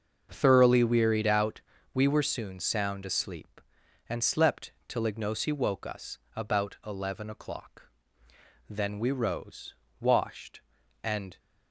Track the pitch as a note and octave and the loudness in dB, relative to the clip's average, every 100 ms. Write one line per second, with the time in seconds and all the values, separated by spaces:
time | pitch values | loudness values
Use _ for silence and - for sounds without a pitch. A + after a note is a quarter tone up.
0 | _ _ _ - C#3 C3 B2 B2 A#2+ A#2+ | _ _ _ 0 6 8 8 6 4 4
1 | A2+ A2 G#2+ G#2+ A2 - _ _ _ C3 | 4 2 2 2 0 -4 _ _ _ 0
2 | C#3 D3+ D3 - G#2 F#2+ - A2 G2+ G2 | 2 2 0 -4 -6 -6 -4 -2 -2 -4
3 | F#2+ - - E2+ - - _ _ _ _ | -4 -4 -4 -8 -12 -20 _ _ _ _
4 | _ A#2+ - - D#3+ - - _ - A#2+ | _ -2 -2 2 2 2 -16 _ -8 -2
5 | A2+ G#2+ G#2+ A2 - D3 A#2 G2 - A1 | -2 -2 -4 -2 -4 0 -2 -2 -8 -10
6 | - - _ - A2 G#2 G#2 - A2 G2 | -12 -14 _ -10 -2 0 -2 -8 -8 -4
7 | G2 G2 G#2+ G#2+ - - - - - _ | -4 -4 -8 -10 -8 -10 -10 -20 -20 _
8 | _ _ - - - _ _ G#2 G#2 G#2 | _ _ -20 -20 -20 _ _ -4 -4 0
9 | A#2+ C3+ A2 E2 G2 - - _ _ _ | -2 0 0 -2 -6 -16 -18 _ _ _
10 | A#2+ A#2+ - - - - _ _ _ _ | 2 2 2 -10 -18 -20 _ _ _ _
11 | A2 G#2+ F#2+ - _ _ _ | -4 -4 -6 -14 _ _ _